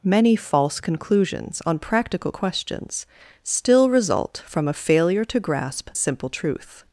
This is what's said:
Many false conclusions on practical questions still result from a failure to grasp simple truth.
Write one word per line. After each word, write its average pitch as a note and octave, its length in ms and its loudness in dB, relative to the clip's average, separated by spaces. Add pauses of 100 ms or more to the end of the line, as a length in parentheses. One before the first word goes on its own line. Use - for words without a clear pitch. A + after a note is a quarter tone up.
Many A3 320 6
false C#3+ 440 0
conclusions - 880 -2
on E3 100 0
practical A3 540 -2
questions - 760 -6 (380)
still B3+ 480 4
result G#3 560 0
from D3+ 220 -2
a D3 40 -2
failure E3+ 520 2
to A#3 160 -2
grasp C3+ 560 -6
simple C3 320 -4
truth. - 640 -8